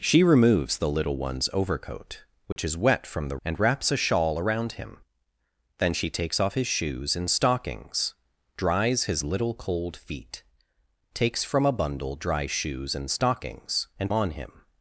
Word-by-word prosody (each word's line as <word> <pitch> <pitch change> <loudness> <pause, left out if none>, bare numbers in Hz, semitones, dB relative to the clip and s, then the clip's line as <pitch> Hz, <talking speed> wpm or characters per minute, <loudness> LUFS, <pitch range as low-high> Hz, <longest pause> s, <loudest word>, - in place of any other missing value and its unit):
She 160 +4 +7
removes 120 - +6
the - - 0
little 75 -1 -1
one's 65 -1 -1
overcoat, 95 0 -4 0.2
which - - -5
is 80 0 -1
wet 125 +10 +3
from 75 -4 -6
the 70 - -5
and 80 +2 -4
wraps 115 +8 +3
a 140 - +2
shawl 80 -8 +2
around 110 +5 -1
him. - - -13 0.8
Then 85 -2 +1
she 80 - -1
takes 80 -3 -1
off 100 0 +1
his 130 -2 -1
shoes 70 - -1
and 90 0 -4
stockings, 125 -1 +1 0.4
dries 100 +8 +2
his 75 - -1
little 110 +9 -2
cold 85 -8 -5
feet, - - -11 0.7
takes 115 +1 +1
from 140 -1 +1
a 140 - +4
bundle 70 - -4
dry 75 -2 -2
shoes 70 -1 -3
and 70 -1 -7
stockings 125 - -1
and 100 0 -3
on 105 -7 +1
him. - - -14
90 Hz, 165 wpm, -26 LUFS, 75-115 Hz, 0.8 s, She